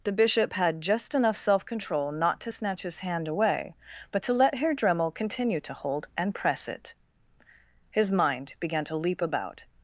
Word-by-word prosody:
The 205 - -1
Bishop 225 +2 +4
had 170 -3 +1
just 210 - 0
enough 225 -6 +3
self 200 -2 +3
control 165 -11 -3
not 165 +3 0
to 230 - -5
snatch 200 -5 -3
his 175 -3 -1
hand 170 -4 -4
away, 210 +8 0 0.4
but 200 -2 -1
to 245 - +2
let 265 +2 +4
Herr 310 +4 +1
Dremmel 170 - +1
continue 220 -2 -1
to - - -7
hold 145 +2 -5
and 190 +4 -1
press - - +1
it. - - -10 1.0
His 215 -2 +3
mind 140 -8 0
began 160 -2 -2
to 160 - -5
leap 175 +3 -2
about. 165 -3 -4
190 Hz, 185 wpm, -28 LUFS, 160-220 Hz, 1.0 s, Bishop